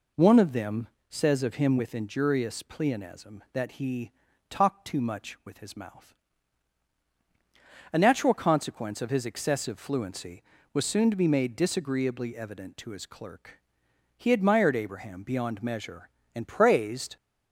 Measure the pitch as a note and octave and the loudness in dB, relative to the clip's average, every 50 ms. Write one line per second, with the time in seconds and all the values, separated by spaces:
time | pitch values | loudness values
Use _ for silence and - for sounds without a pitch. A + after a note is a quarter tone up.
0 | _ _ _ - D#3+ G3+ A#3 A#3+ G3+ D#3 B2 A#2+ G#2 G#2 G#2+ A2+ A#2 - _ _ | _ _ _ 6 8 8 10 8 8 6 2 -4 -4 -2 -4 -6 -6 -8 _ _
1 | _ _ - - - D3+ C#3+ C3 C3+ A#2+ - - C#3+ C3+ C3+ B2+ A#2 - - A#2 | _ _ -6 0 2 2 2 2 0 -4 -2 0 2 2 2 2 -2 -4 -6 -8
2 | G#2+ G2+ - C3 C#3+ D3 C#3+ C3 A#2+ G#2+ - - - _ - - D#3+ C#3+ B2 G#2 | -8 -6 -4 -2 0 0 0 0 -2 -4 -8 -12 -14 _ -8 -4 -4 -2 -2 -4
3 | F#2+ F2 F2+ - - G2+ G#2+ G2+ _ _ _ C3+ B2+ A#2+ - - C#3 C3 B2+ B2 | -10 -14 -16 -20 -20 -18 -20 -20 _ _ _ -6 -6 -6 -6 -8 -6 -6 -4 -6
4 | A#2 G#2 _ _ _ _ _ _ _ _ - - G3 F#3+ - _ _ - - D3 | -8 -10 _ _ _ _ _ _ _ _ 0 2 2 2 2 _ _ -4 -4 -2
5 | A#2+ A#2 G#2+ G#2 - - - _ _ G2+ - - - G2 - G#2 F#2+ - - - | -2 -2 -4 -6 -10 -16 -20 _ _ -20 -18 -16 -18 -16 -14 -14 -16 -16 -18 -20
6 | _ _ _ _ _ _ _ _ _ _ _ _ _ _ _ _ _ _ _ _ | _ _ _ _ _ _ _ _ _ _ _ _ _ _ _ _ _ _ _ _
7 | _ _ _ _ _ _ _ _ _ _ _ _ _ - - - - - - D#3+ | _ _ _ _ _ _ _ _ _ _ _ _ _ -20 -20 -20 -16 -4 0 4
8 | F#3 A#3 C4 - - C#4 A3+ - - F3 D#3+ D3 - - - - A#2 G#2+ G2+ - | 6 6 6 6 4 2 2 4 4 2 2 2 2 -6 -8 -8 -8 -8 -6 -6
9 | B2+ A2+ C#3 C3+ A#2 A#2+ - - - D#3 C#3+ C#3 - C3 A2 - - - C#3 C3 | -4 -2 -2 -2 -2 -4 -10 -4 -2 -2 -2 -2 -2 -8 -10 -10 -6 -4 -4 -4
10 | G#2+ F2+ - - - F2+ F2 G2 _ _ _ _ _ _ _ C#3+ - - - G#3 | -4 -6 -10 -12 -14 -14 -16 -18 _ _ _ _ _ _ _ -4 -2 0 2 4
11 | A3+ A#3 G#3 F#3 F3+ D#3+ D3 C#3 B2+ B2+ A2+ G#2+ E3 F3+ - F#3+ D3 C#3 C3+ C3 | 4 4 4 4 2 4 4 2 2 -2 0 -2 -2 0 0 -4 -4 -2 -2 -2
12 | C3 B2+ B2 B2+ B2 A#2+ A#2+ A#2 A2+ G2+ G#2 F#2 F#2+ F#2 E2+ - - A#2+ G#2 F2+ | -2 -2 -2 -4 -8 -8 -8 -10 -10 -12 -12 -14 -14 -14 -16 -14 -14 -12 -12 -12
13 | - _ - - A#2+ F#2+ E2+ - _ - - _ _ _ _ _ _ _ _ _ | -14 _ -16 -16 -14 -16 -16 -18 _ -20 -20 _ _ _ _ _ _ _ _ _
14 | _ _ _ _ - A#3+ B3 G#3+ F#3+ G3+ G#3 A3+ G#3 D#3 B2+ A#2 G#2+ F#2+ F#2+ F2+ | _ _ _ _ 2 2 2 4 4 4 4 6 4 4 2 0 -4 -6 -10 -12
15 | - A2 F#2 F#2 G#2 - B2+ B2+ A#2+ A#2 A2 G2+ G#2 A#2+ A#2 A2 - - F2 E2+ | -12 -12 -12 -12 -6 -4 -4 -2 -2 -4 -4 -4 -6 -6 -6 -6 -8 -12 -16 -18
16 | - _ _ _ _ _ _ A#2 A2+ - - - G#3+ A#3+ G3+ C3 G#2+ G#2 A#2+ C3 | -20 _ _ _ _ _ _ -12 -10 -10 2 4 6 6 6 4 2 -4 -8 -8
17 | - - - _ _ _ _ _ _ _ | -10 -12 -14 _ _ _ _ _ _ _